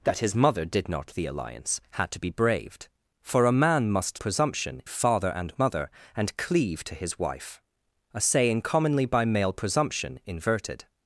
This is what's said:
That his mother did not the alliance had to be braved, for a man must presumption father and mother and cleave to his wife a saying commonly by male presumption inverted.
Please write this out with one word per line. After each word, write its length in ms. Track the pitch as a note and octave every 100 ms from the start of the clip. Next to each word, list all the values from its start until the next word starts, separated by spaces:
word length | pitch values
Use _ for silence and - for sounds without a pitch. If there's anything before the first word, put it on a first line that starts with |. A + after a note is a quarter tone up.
That 160 | - F#2+
his 160 | A2
mother 300 | G#2+ C#3+ G2
did 240 | E2 G#2 -
not 240 | D#2+ C#2
the 120 | -
alliance 560 | D2+ C#2 A#1 A#1 - - _
had 200 | - F#2+
to 80 | -
be 100 | F2+
braved, 600 | - A2+ F#2+ G#1+ - - _ _ _
for 240 | - B2+
a 60 | A#2+
man 400 | B2+ D#3 D#3 A2
must 280 | G2 - -
presumption 680 | G#2+ F#2+ D3+ - - B2+ -
father 420 | - A#2+ A2 F#2
and 220 | F2+ F2 -
mother 320 | C3 D#2+ C#2+ - -
and 200 | - G#2 -
cleave 480 | - F3 A2 D#2
to 100 | -
his 240 | D#2+ F2+ -
wife 420 | E2 C2+ - - _ _ _ _ _
a 60 | A#2
saying 420 | - C#3+ B2 A2+
commonly 420 | - D#3+ D#3 C#3+
by 200 | B2+ A#2+
male 280 | A2+ G#2 F#2+
presumption 680 | - G#2 D3+ D3+ - C2+ B2
inverted. 600 | - E2+ A2+ A2 - B1+ - _